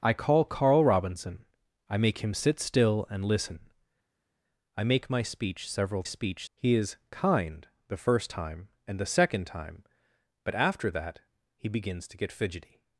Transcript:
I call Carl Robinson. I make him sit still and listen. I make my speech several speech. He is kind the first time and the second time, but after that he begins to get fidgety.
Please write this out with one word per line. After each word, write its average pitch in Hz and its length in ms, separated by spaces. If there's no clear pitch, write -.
I 117 100
call 151 320
Carl 139 380
Robinson. 92 600
I 104 100
make 110 260
him 107 100
sit - 260
still 107 520
and 98 120
listen. 101 460
I 107 60
make 127 260
my 123 140
speech - 440
several 98 360
speech. - 500
He 120 200
is 110 220
kind 85 580
the 98 100
first - 340
time 82 380
and 101 140
the 95 120
second 110 360
time, 80 340
but 101 100
after 113 380
that 82 260
he - 120
begins 101 400
to - 80
get 101 140
fidgety. - 540